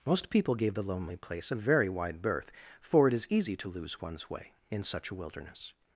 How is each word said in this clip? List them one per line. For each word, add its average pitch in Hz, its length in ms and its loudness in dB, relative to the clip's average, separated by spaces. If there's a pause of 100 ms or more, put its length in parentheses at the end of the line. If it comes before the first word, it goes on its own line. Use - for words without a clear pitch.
Most 180 280 2
people 165 240 4
gave 110 180 0
the 107 80 -4
lonely 92 340 -4
place 85 360 -6
a 139 40 -2
very 113 320 2
wide 87 360 -4
berth, 95 280 -2 (300)
for 147 260 6
it 127 60 6
is 117 160 0
easy 202 280 2
to - 120 -8
lose 85 320 -8
one's 82 280 -8
way - 240 -10 (180)
in 104 120 -4
such - 280 -2
a 95 40 -8
wilderness. - 580 -12 (220)